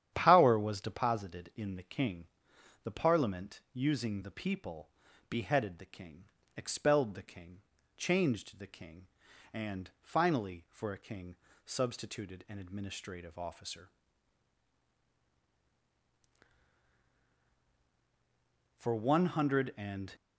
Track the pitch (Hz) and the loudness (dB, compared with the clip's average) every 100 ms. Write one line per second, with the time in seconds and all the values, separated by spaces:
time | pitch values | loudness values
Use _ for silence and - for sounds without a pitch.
0 | _ - 165 180 135 110 107 101 110 - | _ 4 10 10 10 6 2 -4 -6 -2
1 | 120 117 98 90 85 - 104 92 - - | 0 0 -4 -12 -12 -8 -6 -6 -8 -2
2 | 123 87 82 _ _ - - _ - - | -2 -2 -14 _ _ -20 -20 _ -10 0
3 | 160 165 117 90 98 - _ 127 143 139 | 2 4 2 -2 -8 -16 _ -2 0 0
4 | 113 101 95 - 185 196 95 80 - _ | -2 -4 -8 -8 -6 -4 -6 -10 -16 _
5 | - - _ 117 98 147 104 85 95 - | -20 -20 _ -6 2 2 2 -8 -18 -16
6 | 87 76 101 _ _ - - - 147 147 | -16 -18 -20 _ _ -14 -10 0 4 4
7 | 117 92 - 95 85 90 _ _ _ - | 2 -6 -14 -18 -18 -20 _ _ _ -8
8 | - 185 170 104 - 95 101 - 85 82 | 0 2 4 0 -6 -14 -16 -14 -18 -18
9 | 95 _ - - - 110 107 95 92 _ | -20 _ -20 -20 -12 -6 -4 -4 -8 _
10 | - 160 175 139 98 87 _ - 107 95 | -2 2 4 2 -2 -10 _ -8 -6 -6
11 | - 101 90 87 _ - - - 123 - | -10 -10 -10 -16 _ -20 -10 -2 -2 -2
12 | 110 - 95 92 - 101 90 101 98 - | -10 -10 -10 -12 -12 -12 -10 -8 -8 -10
13 | - 90 85 85 85 - 98 85 85 _ | -10 -12 -12 -8 -10 -10 -14 -14 -16 _
14 | _ _ _ _ _ _ _ _ _ _ | _ _ _ _ _ _ _ _ _ _
15 | _ _ _ _ _ _ _ _ _ _ | _ _ _ _ _ _ _ _ _ _
16 | _ _ _ _ - _ _ _ _ _ | _ _ _ _ -20 _ _ _ _ _
17 | _ _ _ _ _ _ _ _ _ _ | _ _ _ _ _ _ _ _ _ _
18 | _ _ _ _ _ _ _ _ 120 113 | _ _ _ _ _ _ _ _ -2 0
19 | 117 156 180 165 147 135 127 - 101 98 | 4 4 4 2 2 2 0 -6 -8 -6
20 | 95 - _ | -8 -12 _